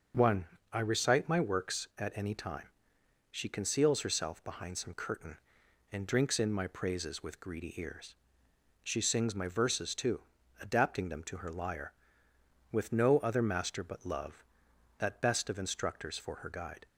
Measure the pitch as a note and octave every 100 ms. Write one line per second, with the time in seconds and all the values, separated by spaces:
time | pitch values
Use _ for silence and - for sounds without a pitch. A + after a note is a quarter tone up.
0 | _ B2 A#2+ G2+ F2 - _ A#2 A2 A2
1 | - C3+ D3+ E3+ A2+ F#2+ - - - -
2 | G#2 - G2+ G#2 F#2+ D2 - _ _ _
3 | _ _ _ - G2+ - G2 - D3 C#3
4 | G2 - D#2+ D#2+ - - F2+ F2+ - F2
5 | - A2+ E2 D#2 _ _ _ _ _ G2+
6 | G2 B2 C3+ - G#2+ G#2 F#2 - F#2+ F2+
7 | D#2+ - D#2+ - F#2+ D#2+ E2+ - D#2+ -
8 | - - _ _ _ _ _ _ - A#2
9 | - A#2+ A2+ G2+ F2+ F#2 A#2+ - E2+ -
10 | B2+ G2 - _ _ - - A#2 C3+ -
11 | F#2 D2+ - - E2 E2+ F2+ D#2+ C#2+ _
12 | _ _ _ _ _ _ _ A2 - A2+
13 | A#2+ C#3+ A#2 B2 A2+ F2+ - - F2 -
14 | F2+ D2 C#2+ - _ _ _ _ _ _
15 | G2+ - A#2+ A#2 - G2+ F#2 - F#2 -
16 | D#2 - - - F2 F2+ E2 D2 -